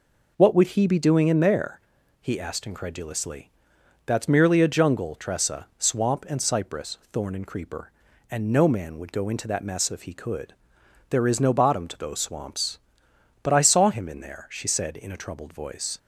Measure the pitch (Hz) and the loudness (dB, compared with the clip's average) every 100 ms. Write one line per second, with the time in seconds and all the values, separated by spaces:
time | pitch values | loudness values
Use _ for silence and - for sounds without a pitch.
0 | _ _ _ - 202 175 185 - 196 180 | _ _ _ 6 6 8 4 4 2 4
1 | 151 160 160 160 175 - - - _ _ | 4 4 4 4 4 2 -2 -12 _ _
2 | _ _ - 101 85 - 110 90 90 82 | _ _ -6 -6 -6 -8 -10 -10 -10 -10
3 | 80 78 87 71 - _ _ _ _ _ | -10 -8 -8 -12 -16 _ _ _ _ _
4 | - 117 - 147 165 170 165 151 160 113 | -2 -2 4 6 6 6 4 4 2 2
5 | 85 76 - 90 - 71 - _ - 107 | -4 -8 -6 -4 -4 -4 -14 _ -4 0
6 | 117 143 - 139 - 113 95 76 - - | -2 -2 -4 -4 -2 -2 -4 -10 -10 -16
7 | _ 120 101 95 95 101 82 76 - _ | _ -6 -4 -6 -8 -10 -8 -12 -14 _
8 | _ _ _ 117 107 123 170 110 82 80 | _ _ _ -6 0 4 4 2 -4 -12
9 | 87 104 101 117 107 98 101 92 - 98 | -8 -6 -4 -6 -4 -6 -4 -6 -6 -6
10 | - 90 120 85 - _ _ _ _ _ | -12 -12 -8 -8 -10 _ _ _ _ _
11 | _ 135 120 117 131 131 131 104 85 - | _ 2 2 4 2 4 4 2 -6 -10
12 | 78 71 - 78 71 - - - _ _ | -10 -8 -8 -8 -12 -8 -8 -8 _ _
13 | _ _ _ _ - 143 147 180 208 110 | _ _ _ _ 2 4 6 6 4 2
14 | 85 71 69 71 - - - - 82 78 | -8 -10 -14 -16 -14 -8 -4 -2 -4 -8
15 | - 90 - 76 76 - 73 - - - | -12 -10 -10 -12 -14 -12 -12 -8 -10 -10